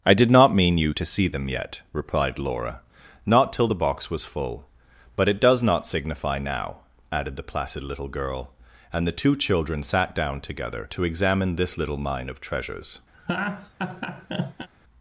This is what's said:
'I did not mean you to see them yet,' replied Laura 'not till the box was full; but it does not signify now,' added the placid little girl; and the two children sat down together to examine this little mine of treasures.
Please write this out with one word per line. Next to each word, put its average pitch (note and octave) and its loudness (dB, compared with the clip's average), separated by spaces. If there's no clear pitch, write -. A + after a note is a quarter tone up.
'I F#2+ 8
did A#2 6
not B2+ 8
mean F2 4
you D#2 2
to F2 -4
see F#2+ 2
them C#2 -4
yet,' - -6
replied C#2+ -2
Laura A#1+ -4
'not A#2 4
till A#2 2
the A2 0
box D2+ -2
was D#2+ -4
full; B1 -8
but F#2+ 4
it G2+ 2
does B2+ 6
not F#2 2
signify C#2+ -4
now,' C2+ -6
added C#2+ -4
the C#2 -8
placid C#2 -6
little C#2 -8
girl; C2+ -6
and E2+ 0
the E2+ -2
two C#3 2
children D#2+ 0
sat F#2 0
down C#2+ -2
together A#1+ -8
to - -2
examine F#2 2
this F2+ 0
little D2 -2
mine C2+ -4
of C2+ -14
treasures. - -8